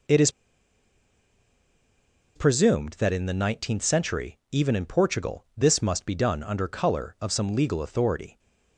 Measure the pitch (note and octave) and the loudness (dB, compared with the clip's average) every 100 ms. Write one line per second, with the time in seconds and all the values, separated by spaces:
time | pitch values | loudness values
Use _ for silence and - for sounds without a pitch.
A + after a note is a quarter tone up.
0 | - D3 D3 - _ _ _ _ _ _ | 4 4 4 0 _ _ _ _ _ _
1 | _ _ _ _ _ _ _ _ _ _ | _ _ _ _ _ _ _ _ _ _
2 | _ _ _ _ D3+ B2+ A3 E2+ D2 - | _ _ _ _ 2 4 4 4 -2 -2
3 | G2+ F#2 F#2 F#2 G2 A2 - G#2+ - D#3 | 0 0 -2 0 0 -2 -4 -2 0 0
4 | - D#2+ B1 - _ C#3 C#3 G#2+ F2 - | 0 -6 -6 -14 _ -2 0 0 0 0
5 | F#3+ - B1 G1+ _ - C#3+ - G#2 F2+ | 0 0 -6 -10 _ 0 2 2 0 -2
6 | - F2+ A#2+ D#2 G2+ G2+ F#2 - F3+ D#2+ | -4 -2 -2 -2 -4 -4 -4 0 0 0
7 | B1 _ G#2+ - G2+ G#2+ C#3+ E2+ D2 - | -6 _ -6 -2 -2 -2 -2 -2 -4 -2
8 | A#2+ E2 - _ _ _ _ | 0 -2 -8 _ _ _ _